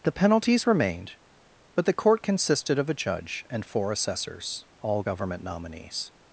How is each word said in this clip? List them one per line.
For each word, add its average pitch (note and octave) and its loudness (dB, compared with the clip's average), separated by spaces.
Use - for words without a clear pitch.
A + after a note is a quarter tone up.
The D#3 2
penalties A3 4
remained, G2+ 2
but F3 0
the F#3+ 4
court A3 4
consisted D#3 0
of C#3+ 0
a D#3+ -2
judge F2 -6
and G#2+ -4
four G#2 -2
assessors, - -6
all G#2 0
government F#2+ -4
nominees. E2+ -10